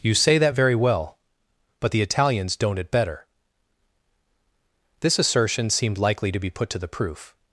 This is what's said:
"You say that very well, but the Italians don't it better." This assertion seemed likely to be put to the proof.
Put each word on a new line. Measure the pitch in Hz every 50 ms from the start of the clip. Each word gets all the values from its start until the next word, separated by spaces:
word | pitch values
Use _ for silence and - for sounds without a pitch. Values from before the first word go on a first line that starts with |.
"You | - 110 107
say | - - 160 156
that | 160 151 147 135
very | 131 131 131 123
well, | 113 120 123 113 85 78 78 _ _ _ _ _ _ _ _ _ _ _ _ _ _
but | - 113
the | - 110
Italians | 104 92 - - 143 143 127 101 95 90 -
don't | _ 117 104 101 92
it | 90 -
better." | - 120 90 87 76 - - _ _ _ _ _ _ _ _ _ _ _ _ _ _ _ _ _ _ _ _ _ _ _ _ _ _ _ _ _ _ _ _ _ _ _
This | - 165 - -
assertion | 165 - - 127 113 107 - - 117 110
seemed | - - 123 110 101 95
likely | 101 104 107 - - 98
to | 95 98
be | 92 92
put | - - 113 -
to | - 92
the | 90 87
proof. | - - 113 85 76 - - - _ _ _ _